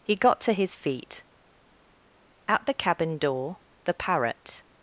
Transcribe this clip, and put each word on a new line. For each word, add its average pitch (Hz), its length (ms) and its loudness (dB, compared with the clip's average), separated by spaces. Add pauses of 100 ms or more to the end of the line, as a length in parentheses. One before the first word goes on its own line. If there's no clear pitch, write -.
He 208 120 0
got - 260 4
to 226 120 2
his 190 200 0
feet. - 500 -6 (1200)
At 208 180 2
the 277 80 0
cabin 165 460 0
door, 139 400 -2 (240)
the 175 100 0
parrot. - 720 -2 (200)